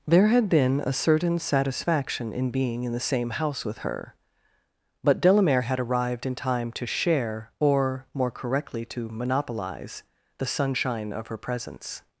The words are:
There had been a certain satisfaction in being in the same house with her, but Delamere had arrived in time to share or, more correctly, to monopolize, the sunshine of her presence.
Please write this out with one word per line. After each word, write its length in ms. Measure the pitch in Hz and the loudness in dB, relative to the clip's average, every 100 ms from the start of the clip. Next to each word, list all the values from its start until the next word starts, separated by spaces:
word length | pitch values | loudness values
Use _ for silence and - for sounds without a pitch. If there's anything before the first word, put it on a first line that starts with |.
| - | 6
There 220 | 170 214 | 6 6
had 200 | 247 208 | 4 4
been 300 | 165 127 139 | 4 4 2
a 140 | - | 0
certain 440 | 135 - 156 170 170 | 0 2 4 2 0
satisfaction 960 | - 139 139 - - 156 135 - 113 | 0 0 2 -2 0 0 0 -4 -4
in 160 | - 127 | -2 0
being 340 | 127 131 117 | 0 0 -2
in 80 | 123 | -4
the 80 | 120 | -4
same 300 | - 127 120 | -2 -2 -2
house 340 | 113 156 139 | -2 -2 -2
with 160 | - 113 | -6 -4
her, 360 | - 55 50 _ _ _ _ _ _ _ _ _ | -4 -4 -8 _ _ _ _ _ _ _ _ _
but 180 | 143 139 | 0 4
Delamere 400 | 175 208 180 131 | 6 6 4 2
had 180 | 117 131 | 2 -2
arrived 460 | 117 123 123 120 | 0 0 0 -2
in 80 | 131 | -4
time 380 | 123 131 123 117 | -4 -2 0 -2
to 140 | - 120 | -6 -6
share 640 | - 175 156 117 110 110 _ | -2 0 0 0 -6 -10 _
or, 480 | 147 139 135 131 - | 2 4 2 -2 -8
more 200 | 139 127 | -2 -2
correctly, 520 | - 123 135 - 117 | -2 -2 -2 -2 -8
to 240 | 117 - 113 | -6 -6 -6
monopolize, 920 | 110 123 131 147 110 95 69 107 - _ _ _ _ | -4 0 0 -2 -4 -4 -6 -10 -14 _ _ _ _
the 80 | 131 | -4
sunshine 680 | - 139 131 131 117 107 | -2 -2 0 -2 -2 -4
of 140 | 104 113 | -6 -8
her 100 | 113 | -10
presence. 640 | - 123 - - - - _ _ | -6 -6 -6 -12 -14 -14 _ _